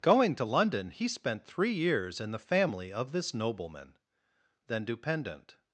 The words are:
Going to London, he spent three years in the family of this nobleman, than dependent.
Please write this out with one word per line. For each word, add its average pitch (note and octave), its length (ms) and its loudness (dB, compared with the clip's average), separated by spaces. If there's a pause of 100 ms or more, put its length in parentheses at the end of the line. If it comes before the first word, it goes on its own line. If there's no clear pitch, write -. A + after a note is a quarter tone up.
Going G#3+ 320 6
to A#2+ 120 0
London, A#2 480 2
he A#3 180 -4
spent A2+ 340 -4
three A3+ 300 -2
years C#3 480 0
in G#2+ 100 -4
the A2 160 -8
family G#2 460 0
of B2+ 180 -4
this F3 220 -4
nobleman, F2+ 640 -4 (680)
than A2 180 -4
dependent. A#2 720 -6 (180)